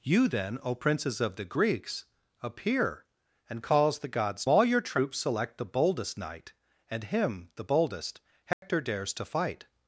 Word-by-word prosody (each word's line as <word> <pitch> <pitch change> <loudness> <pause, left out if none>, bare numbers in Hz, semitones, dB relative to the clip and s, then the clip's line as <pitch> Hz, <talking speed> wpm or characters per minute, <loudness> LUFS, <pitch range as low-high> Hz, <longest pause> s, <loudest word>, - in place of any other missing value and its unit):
You 210 - +5
then, 100 - -2
O 125 - -1
princes 140 -2 0
of 110 -5 0
the 105 - -7
Greeks! - - 0 0.4
appear; - - -1 0.4
'And 115 - -6
calls 150 +3 +4
the 145 -3 -9
gods 100 0 -1
all 210 +10 +8
your 245 0 +4
troops 135 - -1
select 115 +1 -2
the 120 - -5
boldest 135 - +1
knight, - - -10 0.3
And 115 -1 -5
him, 105 - -1
the - - -9
boldest, 155 +2 0 0.2
Hector 190 -3 -1
dares 100 -7 -3
to - - -5
fight. - - -3
130 Hz, 165 wpm, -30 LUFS, 110-155 Hz, 0.4 s, all